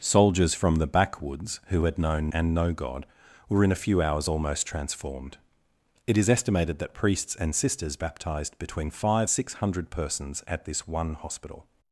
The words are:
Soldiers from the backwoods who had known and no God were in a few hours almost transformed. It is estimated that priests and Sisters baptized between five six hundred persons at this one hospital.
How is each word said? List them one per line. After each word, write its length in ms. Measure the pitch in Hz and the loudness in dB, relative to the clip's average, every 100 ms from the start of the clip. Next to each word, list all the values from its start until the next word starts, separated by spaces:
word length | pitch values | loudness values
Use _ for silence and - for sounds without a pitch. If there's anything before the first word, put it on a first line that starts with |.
Soldiers 520 | - 101 104 90 82 | 4 6 6 6 2
from 220 | - 90 80 | 2 2 2
the 100 | 78 | 2
backwoods 720 | 90 95 - 71 71 104 - - | 2 2 -2 -10 -10 -10 -12 -2
who 180 | 90 | 0
had 140 | 82 80 | 0 0
known 320 | 80 78 78 | 0 0 0
and 220 | 82 82 | 0 0
no 180 | 82 85 | 2 0
God 340 | 80 67 65 - _ - - - | -2 -6 -8 -14 _ -20 -20 0
were 160 | 101 98 | 4 4
in 40 | |
a 60 | 92 | 4
few 260 | - 92 | 2 2
hours 280 | 78 76 73 | 2 0 0
almost 360 | 78 76 73 | -2 -2 -2
transformed. 760 | - 76 71 - 73 67 65 - _ _ _ _ _ _ - | -4 -6 -6 -8 -8 -10 -12 -16 _ _ _ _ _ _ 2
It 100 | 107 | 4
is 120 | 104 | 6
estimated 500 | 120 - 92 85 76 | 4 4 2 2 -2
that 160 | - | -6
priests 400 | - 104 95 - | 0 0 0 -4
and 180 | - 82 | -4 -2
Sisters 440 | - 135 - 80 71 | 0 -2 -2 -6 -6
baptized 600 | 82 - 87 76 73 _ | -8 -6 -6 -4 -6 _
between 300 | 78 - 76 | -8 -4 -6
five 380 | - 107 110 107 | -2 0 2 2
six 260 | - 127 | 0 -4
hundred 360 | - 104 90 82 | -2 -2 -2 -4
persons 540 | - 73 - 69 71 - | -4 -4 -4 -6 -10 -6
at 200 | 82 - | -6 -6
this 200 | 80 - | -8 -4
one 280 | 80 80 | -4 -2
hospital. 520 | 76 76 - - - _ _ _ | -6 -10 -12 -14 -16 _ _ _